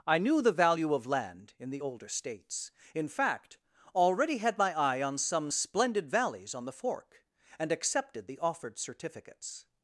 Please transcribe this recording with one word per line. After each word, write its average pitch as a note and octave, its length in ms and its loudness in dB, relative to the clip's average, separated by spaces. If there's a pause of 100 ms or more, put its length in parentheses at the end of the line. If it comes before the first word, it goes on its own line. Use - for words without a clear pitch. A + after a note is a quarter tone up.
I D#3+ 100 4
knew C#4 240 2
the A#3 100 6
value E3 420 4
of B2 120 0
land G#2 540 -4
in B2+ 100 -10
the C#3 140 -6
older C3 280 -8
States, - 600 -8 (240)
in D#3 140 -2
fact, - 480 -2 (380)
already F#3 420 4
had G#3+ 200 0
my F#3+ 220 2
eye C3+ 240 2
on C#3 160 -2
some D3+ 320 -2
splendid G3+ 600 0
valleys C3 440 -2
on B2 120 -8
the C3 60 -6
Fork, - 540 -6 (320)
and D#3+ 140 -2
accepted D#3 580 -2
the C3+ 120 -12
offered D#3 380 -2
certificates. - 920 -12 (160)